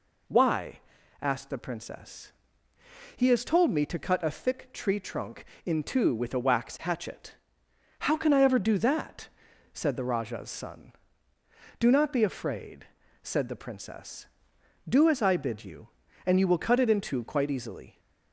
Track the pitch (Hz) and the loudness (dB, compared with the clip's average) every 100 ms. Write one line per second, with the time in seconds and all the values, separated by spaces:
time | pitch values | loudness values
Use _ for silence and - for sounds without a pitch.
0 | _ _ _ 185 262 110 80 - _ _ | _ _ _ 4 4 2 -4 -14 _ _
1 | _ _ 143 135 - 127 - 113 - - | _ _ -4 -4 -6 -8 -6 -10 -10 -14
2 | - - - _ _ _ _ _ - - | -16 -18 -20 _ _ _ _ _ -20 -20
3 | - - 254 247 - 339 339 160 147 165 | -20 0 4 4 4 4 4 2 0 -4
4 | - 180 160 - - - - - - 202 | 0 0 0 -2 -4 -4 -12 -4 -2 -2
5 | - 139 104 113 - - - 160 143 262 | -4 -6 -6 -10 -18 -10 -2 -2 0 2
6 | 190 113 120 127 123 120 - - 175 170 | 2 2 -2 0 2 0 -2 -10 -6 -4
7 | - - - - _ _ _ _ _ _ | -6 -12 -18 -20 _ _ _ _ _ _
8 | - 302 311 277 269 254 190 202 226 302 | -2 2 4 6 6 4 2 2 2 0
9 | - - - _ _ _ _ - 156 123 | -4 -14 -20 _ _ _ _ -2 -2 -2
10 | 127 120 110 113 107 - 90 - - _ | -2 -2 -2 -8 -8 -10 -10 -12 -20 _
11 | _ _ _ _ _ _ - - 233 277 | _ _ _ _ _ _ -20 2 4 4
12 | 294 262 208 - 156 107 80 73 - _ | 4 2 0 0 -4 -4 -8 -14 -20 _
13 | _ _ - - 123 117 - 101 - 95 | _ _ -4 -2 -2 -8 -10 -12 -12 -14
14 | - - - _ _ _ _ _ - 247 | -14 -18 -20 _ _ _ _ _ 0 4
15 | 320 277 202 180 131 107 101 73 - _ | 4 4 2 2 -2 -4 -10 -14 -18 _
16 | _ _ - 185 190 175 - 240 240 208 | _ _ 0 2 4 2 2 2 4 0
17 | - 131 117 147 143 135 117 87 67 _ | 0 -4 -2 -2 -2 -2 -6 -12 -14 _
18 | _ _ _ | _ _ _